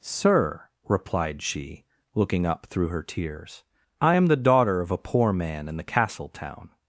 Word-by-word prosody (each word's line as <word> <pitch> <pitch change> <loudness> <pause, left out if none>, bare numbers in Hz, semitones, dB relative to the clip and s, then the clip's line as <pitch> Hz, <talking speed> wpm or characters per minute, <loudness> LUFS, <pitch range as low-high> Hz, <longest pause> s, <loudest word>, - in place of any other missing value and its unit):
"Sir," - - +2 0.2
replied 75 -3 -2
she, 70 -2 -6 0.3
looking 95 -4 +1
up 85 -1 -3
through 90 -3 -2
her 85 -2 -5
tears, 80 -2 -9 0.4
"I 165 +3 +6
am 180 0 +5
the 155 -3 +5
daughter 125 -8 +4
of 85 - -6
a 90 - -1
poor 120 -4 +1
man 80 -5 -4
in 80 - -8
the 85 - -8
castle - - -1
town. - - -13
90 Hz, 175 wpm, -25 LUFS, 80-115 Hz, 0.4 s, I